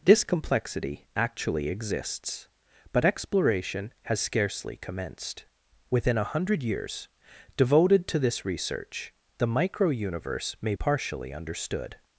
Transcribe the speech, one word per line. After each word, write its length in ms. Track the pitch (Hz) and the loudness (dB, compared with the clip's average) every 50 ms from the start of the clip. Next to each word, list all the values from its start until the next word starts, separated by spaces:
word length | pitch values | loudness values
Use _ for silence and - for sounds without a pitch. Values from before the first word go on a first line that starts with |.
| _ | _
This 200 | - 214 220 - | 8 6 6 6
complexity 800 | - 185 160 - - 135 113 - - - 85 73 71 71 - - _ _ | 0 -2 -2 0 0 0 0 0 -4 -8 -6 -4 -6 -6 -8 -12 _ _
actually 540 | - 117 117 _ - - - 82 78 71 73 | -2 -2 -2 _ -4 -2 -2 0 0 -2 -2
exists; 800 | 90 107 113 104 95 71 - - - - - - - - - _ _ _ _ _ _ _ _ - | -4 -4 -4 -4 -4 -4 -4 -6 -10 -8 -8 -10 -10 -10 -16 _ _ _ _ _ _ _ _ 0
but 140 | - 202 202 | 0 4 4
exploration 880 | 180 - - - _ - 196 170 120 107 90 92 - - 98 98 113 _ _ _ | 4 2 0 -6 _ 2 4 4 4 2 2 -2 -4 -6 -6 -8 -8 _ _ _
has 140 | - 113 101 | -2 -2 -2
scarcely 560 | - - - 117 104 98 - - - 55 57 | -2 0 2 2 2 2 -2 -6 -8 -10 -10
commenced. 720 | - - - 90 95 92 80 - - - - - - - _ _ _ _ _ _ _ _ _ | -8 -10 -8 -6 -6 -6 -8 -8 -10 -12 -12 -12 -14 -18 _ _ _ _ _ _ _ _ _
Within 260 | 127 120 - 123 117 | 0 2 2 2 2
a 60 | 113 104 | 2 0
hundred 400 | - - 151 185 180 214 160 127 | 0 -2 -2 0 0 0 0 0
years, 440 | 113 95 58 50 50 - - - _ _ _ _ - - - - - _ | -2 -2 -2 -4 -8 -10 -12 -14 _ _ _ _ -20 -20 -20 -20 -14 _
devoted 520 | - 131 120 143 156 175 180 196 190 180 | 2 4 6 8 6 8 8 6 4 4
to 100 | - - | 0 -2
this 260 | 151 135 120 - - - | 0 0 0 0 -2 -4
research, 720 | 98 87 - - - 69 - - _ - - - - _ _ _ _ _ | -4 -4 -2 -4 -6 -6 -6 -8 _ -10 -12 -12 -12 _ _ _ _ _
the 80 | - 127 | -2 -2
micro 440 | 117 117 127 170 190 - - 196 170 | 0 2 0 0 0 2 2 2 2
universe 680 | 139 113 104 95 85 82 - 67 64 62 - - - _ | 2 0 -2 -2 -2 -4 -4 -4 -4 -4 -4 -8 -8 _
may 140 | - 110 | -2 -2
partially 640 | 104 - - 143 143 135 - - - 65 64 65 69 | -2 0 0 0 0 0 -2 -6 -6 -8 -8 -8 -8
understood. 600 | 76 85 80 - - - - - 76 62 - - - _ _ _ | -8 -8 -8 -8 -8 -6 -4 -4 -4 -4 -8 -12 -18 _ _ _